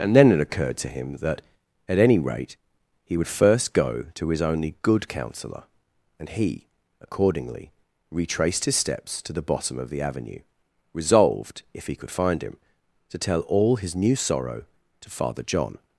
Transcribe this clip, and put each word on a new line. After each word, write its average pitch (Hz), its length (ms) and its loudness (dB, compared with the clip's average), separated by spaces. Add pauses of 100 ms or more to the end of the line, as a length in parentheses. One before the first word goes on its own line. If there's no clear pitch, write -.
And 104 140 2
then 135 160 10
it 78 100 4
occurred 67 360 -2
to - 100 -8
him 65 300 -10
that, 80 260 -4 (440)
at 92 120 2
any 117 180 8
rate, 64 400 -4 (480)
he 87 120 -4
would 85 120 0
first 107 460 4
go 62 400 0
to 80 160 -4
his 80 100 0
only 80 420 -2
good 110 280 2
counsellor; - 540 -10 (540)
and 78 120 -14
he 90 380 -4 (340)
accordingly 78 680 -2 (400)
retraced 82 540 -2
his 139 140 0
steps - 480 -6
to - 100 -12
the 82 80 -4
bottom 65 380 -4
of 64 100 -8
the 71 140 -6
avenue, 58 380 -8 (520)
resolved, 80 720 2 (100)
if 82 140 -12
he 69 80 -6
could - 160 -14
find 90 320 -2
him, - 140 -12 (520)
to 90 80 -12
tell 85 220 0
all 107 380 2
his 90 180 -8
new 107 200 2
sorrow 62 500 -4 (340)
to - 100 -20
Father 62 340 -6
John. 62 360 -2 (200)